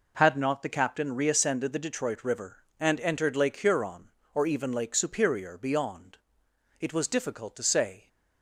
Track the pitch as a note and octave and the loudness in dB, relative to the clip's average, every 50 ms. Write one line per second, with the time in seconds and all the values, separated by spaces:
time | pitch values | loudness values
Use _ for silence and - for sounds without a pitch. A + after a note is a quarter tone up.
0 | _ _ _ - D#3 D#3 C3 C#3 C3+ C3+ C#3 - - C#3 - C#3+ C3+ B2 - - | _ _ _ 6 6 6 6 4 0 0 0 0 -4 -6 0 0 0 0 0 -4
1 | D3 C#3+ B2 B2 C#3+ D3+ D3 - - D3+ C3+ B2+ C3 C3+ B2+ D#3 D3 D#3+ - - | -4 -4 -2 0 0 2 2 2 2 2 0 0 -2 -2 -4 -4 -6 -6 -6 -4
2 | C3+ A#2+ A2 - - B2 A#2+ A2 G2+ F2+ - - _ _ _ _ D#3 D#3+ D#3 - | -4 -4 -4 -2 -2 -2 -2 -2 -4 -14 -14 -20 _ _ _ _ 0 0 0 0
3 | - F3 D#3+ C#3+ D#3 D3+ D3 C#3 C#3+ C#3 - - - G3+ F#3+ C#3 A2 F#2+ F2 F2 | 0 -2 0 0 0 0 2 2 2 0 0 2 2 2 2 2 0 -4 -8 -12
4 | F2+ - _ _ _ _ _ D3 D3 E3 D3+ B2 C3+ C3 B2 A#2+ A#2 A2+ - - | -20 -20 _ _ _ _ _ 0 0 2 0 -2 -2 -2 -2 -2 -2 0 0 -2
5 | - D#3+ - - A3+ F3+ C3 G2+ F#2 F2 F2 F2 - C3 C#3 D3+ C#3+ A2 F#2+ F2 | -2 -2 0 2 2 2 2 0 -4 -10 -12 -8 -4 0 0 0 0 -2 -6 -12
6 | F2+ F#2 - _ _ _ _ _ _ _ _ _ _ _ _ _ - D#3 D3+ E3 | -18 -20 -20 _ _ _ _ _ _ _ _ _ _ _ _ _ -8 -4 -2 -2
7 | D3 - A#3+ B3 - D3 - - A#2 G#2 _ - A#2 - - D#3+ A#2+ G2 F#2+ F#2+ | -2 0 -2 -2 -2 -2 -8 -8 -12 -12 _ -4 -2 2 2 2 2 0 -4 -16
8 | _ _ _ _ _ _ _ _ | _ _ _ _ _ _ _ _